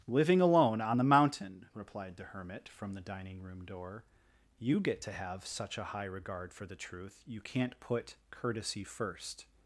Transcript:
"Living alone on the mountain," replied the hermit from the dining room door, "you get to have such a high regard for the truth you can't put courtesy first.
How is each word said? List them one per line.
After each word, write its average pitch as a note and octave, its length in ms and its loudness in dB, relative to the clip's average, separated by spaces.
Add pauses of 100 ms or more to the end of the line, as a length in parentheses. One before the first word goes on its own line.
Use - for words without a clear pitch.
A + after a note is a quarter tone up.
"Living D#3 340 6
alone D#3 400 6
on A2+ 160 2
the B2+ 80 4
mountain," C3+ 680 6
replied G2 420 -8
the G2 80 -12
hermit F#2+ 460 -12
from G2+ 240 -10
the G2 80 -10
dining F#2+ 400 -10
room F#2 240 -12
door, F2+ 400 -10 (540)
"you C#3 220 2
get C3 220 -2
to - 100 -8
have F#2+ 360 -8
such - 300 -8
a G#2+ 80 -6
high G2+ 200 -6
regard F#2 480 -8
for G2+ 140 -12
the F#2 80 -12
truth - 500 -12
you A2 160 -10
can't B2+ 400 -2
put - 340 -4 (140)
courtesy G#2+ 540 -4
first. - 640 -8 (200)